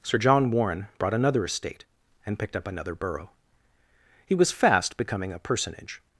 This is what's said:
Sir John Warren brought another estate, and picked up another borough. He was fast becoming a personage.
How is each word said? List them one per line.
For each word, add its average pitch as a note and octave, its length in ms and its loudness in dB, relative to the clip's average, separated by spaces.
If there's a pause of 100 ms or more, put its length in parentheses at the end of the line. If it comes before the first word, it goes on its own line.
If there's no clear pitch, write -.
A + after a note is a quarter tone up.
Sir - 140 0
John C3 320 4
Warren G2+ 380 0 (100)
brought F#2+ 140 0
another B2 320 2
estate, - 400 -8 (420)
and G#2 120 -4
picked - 180 -6
up F2+ 100 -4
another F2 280 -8
borough. E2+ 400 -6 (920)
He - 80 2
was F3+ 180 4
fast - 460 4
becoming F#2+ 340 -4
a E2+ 80 -10
personage. - 640 -6 (180)